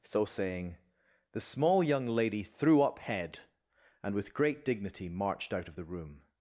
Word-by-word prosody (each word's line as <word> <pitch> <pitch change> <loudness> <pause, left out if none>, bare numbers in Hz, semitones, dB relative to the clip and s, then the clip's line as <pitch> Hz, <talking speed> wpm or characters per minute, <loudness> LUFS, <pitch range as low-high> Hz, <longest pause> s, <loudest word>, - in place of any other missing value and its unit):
So 105 - +2
saying, 90 -4 -1 0.6
the - - -5
small 175 +7 +5
young 140 -5 0
lady 110 -2 -1
threw 145 +9 +4
up 140 - +1
head, - - -6 0.6
and 100 - -4
with 100 -1 -5
great 150 0 0
dignity 100 -6 -4
marched 95 +2 -4
out - - -5
of 85 - -18
the 90 - -11
room. 80 -4 -13
100 Hz, 170 wpm, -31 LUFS, 90-140 Hz, 0.6 s, small